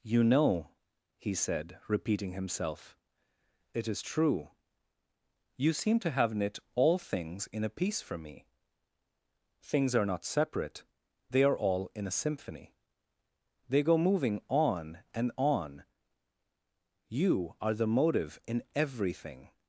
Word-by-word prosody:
"You 120 +1 +4
know," 115 - +4 0.4
he 100 - -3
said, 85 0 -2
repeating 105 -2 -1
himself, 90 -4 -5 0.8
"it 115 -1 -3
is 110 -3 -2
true. 155 - +1 1.1
You 155 +5 +3
seem 220 +8 +2
to 175 -6 -1
have 120 -6 +2
knit 100 -1 -1 0.2
all 155 +8 +5
things 90 - -5
in 110 0 -3
a - - -7
piece 205 +5 0
for - - -7
me. 75 -2 -14 1.1
Things 135 -4 +1
are 105 - +4
not 90 -4 -3
separate; - - -1 0.5
they 130 +1 +6
are 140 - +5
all 95 -2 0
in 105 -1 -5
a 95 -1 -1
symphony. 150 -1 -5 0.9
They 140 +3 +4
go 165 +2 +5
moving 165 - +2
on 90 - +1 0.2
and 120 +1 0
on. 130 - 0 1.2
You 115 - +1
are 110 0 +1
the 110 +1 0
motive 115 - +2
in 120 +1 -2
everything." 95 - -3
110 Hz, 130 wpm, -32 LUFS, 95-140 Hz, 1.2 s, they